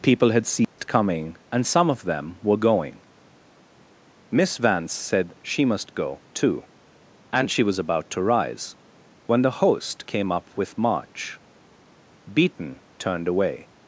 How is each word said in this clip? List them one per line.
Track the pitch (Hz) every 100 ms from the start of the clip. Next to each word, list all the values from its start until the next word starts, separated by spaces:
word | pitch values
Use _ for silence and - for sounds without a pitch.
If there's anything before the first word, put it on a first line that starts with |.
People | - 123 120
had | 117 113
ceased | - 113 _ -
coming, | 120 101 82 80 85 _
and | 120
some | 120 175 170
of | 127
them | 92 78 76 92
were | 104 104
going. | 113 104 71 - _ _ - _ _ _ _ _ _ _ _ _ _
Miss | 123 185 -
Vance | 117 90 82
said | - - 98 87 -
she | - -
must | 135 101 -
go, | - 76 69 -
too, | - 131 67 - - - _ - - -
and | 127 110
she | -
was | 104 95
about | 82 82 -
to | -
rise, | 95 117 67 58 - - - _ _ _ -
when | 120
the | 127 -
host | 196 104 - - -
came | 104 98
up | 87 -
with | - 95 -
March; | 117 82 - - - - _ _ - _ _ _ _ - -
Beaton | 101 175 - 78 65 _ _
turned | - 87 85
away. | 90 92 67 - _